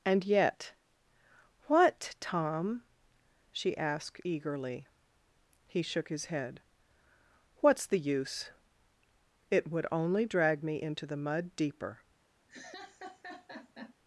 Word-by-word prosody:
And 190 Hz, 0 st, +4 dB
yet" 200 Hz, -1 st, +3 dB, 0.9 s
"What, 350 Hz, +10 st, +6 dB
Tom?" 175 Hz, +8 st, -2 dB, 0.7 s
she 375 Hz, -, -2 dB
asked 150 Hz, 0 st, -3 dB
eagerly. 145 Hz, -6 st, -5 dB, 0.8 s
He 175 Hz, -, -1 dB
shook 165 Hz, -1 st, -3 dB
his 155 Hz, -2 st, -5 dB
head. 140 Hz, -7 st, -5 dB, 1.0 s
"What's 285 Hz, -3 st, +6 dB
the 195 Hz, -, +2 dB
use? 140 Hz, -3 st, -2 dB, 1.0 s
It 155 Hz, -, +3 dB
would 165 Hz, -1 st, -1 dB
only 170 Hz, +7 st, +2 dB
drag 160 Hz, -8 st, +3 dB
me 155 Hz, -2 st, -3 dB
into 155 Hz, 0 st, -6 dB
the 150 Hz, 0 st, -6 dB
mud 155 Hz, +5 st, -3 dB
deeper. 150 Hz, -2 st, -4 dB
160 Hz, 100 wpm, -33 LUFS, 150-190 Hz, 1.0 s, What